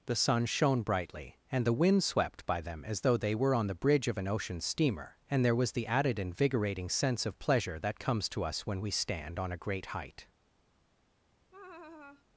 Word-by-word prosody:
The 120 - -2
sun 120 0 +3
shone 135 +1 +3
brightly, 80 - -4
and 130 -2 0
the 120 - +4
wind 185 +9 +5
swept - - 0
by 85 - -1
them 80 -1 -10
as 110 -2 -4
though 125 -3 +4
they 105 -1 -1
were 135 +4 +3
on 115 -5 +1
the 95 - -4
bridge 140 +6 +3
of 120 -3 -1
an 95 -1 -3
ocean 100 -4 -3
steamer, 140 - -1
and 135 -3 +2
there 120 -1 +5
was 125 -1 +1
the 115 -2 -3
added 130 0 +2
invigorating 100 -1 -1
sense 130 0 +1
of - - -6
pleasure 80 - +1
that 105 +3 -4
comes 110 -9 0
to - - -4
us - - -4
when 100 -3 -4
we 105 -1 -4
stand 85 -4 -2
on 95 -1 -3
a 90 - -6
great 95 +1 -5
height. - - -9
110 Hz, 200 wpm, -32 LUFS, 95-130 Hz, -, wind